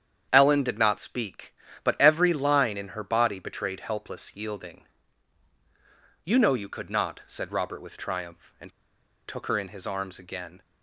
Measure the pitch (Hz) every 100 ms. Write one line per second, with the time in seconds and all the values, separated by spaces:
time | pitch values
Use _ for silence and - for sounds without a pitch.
0 | _ _ _ 131 139 143 123 107 110 -
1 | - 123 104 - - _ - - - -
2 | 143 156 175 156 143 143 123 101 101 110
3 | 101 113 117 98 98 - 101 95 - 107
4 | - 90 - 101 107 104 90 82 _ _
5 | _ _ _ _ _ _ _ _ _ _
6 | _ _ - 247 196 127 98 - 90 107
7 | 90 - - - 92 98 90 82 87 -
8 | - 92 87 85 - _ 92 _ _ _
9 | _ _ - 123 - 110 98 98 104 98
10 | 95 87 90 90 87 87 _ _